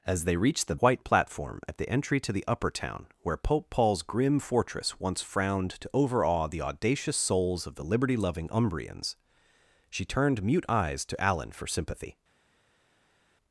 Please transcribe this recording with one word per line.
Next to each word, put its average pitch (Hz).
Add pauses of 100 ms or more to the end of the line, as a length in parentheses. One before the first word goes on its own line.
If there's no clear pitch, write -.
As 85
they 87
reached 104
the -
white 120
platform 71
at -
the -
entry 135
to -
the 95
upper -
town, - (160)
where 78
Pope -
Paul's 107
grim 135
fortress -
once 92
frowned 95 (100)
to -
overawe 92
the 78
audacious 110
souls 90
of 71
the 71
liberty 123
loving 87
Umbrians, 76 (720)
she -
turned 131
mute 139
eyes 80
to -
Alan 82
for -
sympathy. - (1300)